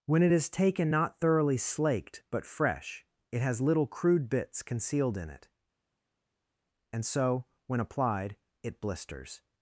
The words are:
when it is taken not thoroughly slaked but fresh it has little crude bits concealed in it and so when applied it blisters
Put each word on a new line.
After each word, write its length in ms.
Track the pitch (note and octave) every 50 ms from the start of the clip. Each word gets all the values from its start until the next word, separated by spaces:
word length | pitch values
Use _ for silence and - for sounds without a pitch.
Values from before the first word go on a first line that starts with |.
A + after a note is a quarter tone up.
| _
when 180 | - D3+ E3 F3+
it 100 | F3
is 160 | F3 E3 D3 -
taken 440 | - - F#3+ G3 F#3+ - E3+ D#3
not 300 | D#3 D#3 E3 - - _
thoroughly 380 | E3 D#3+ D#3+ D#3 D3+ C#3+ C3+
slaked 640 | A#2+ - - - - D3+ D#3 B2+ F#2+ - - - - _ _
but 160 | - G#2+ -
fresh 600 | - - - D#3 B2 D#2 C2+ - - - - _ _ _ _ _ _
it 100 | - A#2+
has 180 | B2+ C3+ B2 A2+
little 280 | C3 D3+ E3 D#3+ D3
crude 420 | - - - - F3 F3 E3+ C3+ A2+
bits 340 | C3+ B2 - _ - - -
concealed 540 | - B2 A2+ - - D3 C#3+ C3+ B2+ G2+
in 120 | F#2+ E2 D#2
it 200 | C#2+ - - _ _ _ _ _ _ _ _ _ _ _ _ _ _ _ _ _ _ _ _ _ _ _ _ _ _ _ _ _
and 140 | - A2+ A2+
so 400 | - - C#3+ C3 B2+ B2+ B2+ B2 _ _ _ _
when 140 | - B2+ A#2+
applied 560 | A2 - - C#3+ C3 A#2+ G#2 G2 F#2+ G#2 G2+ _ _ _ _ _ -
it 160 | A#2 F#2 _
blisters 640 | - G#2 F#2 - - - - C2+ C2 - - - _ _ _ _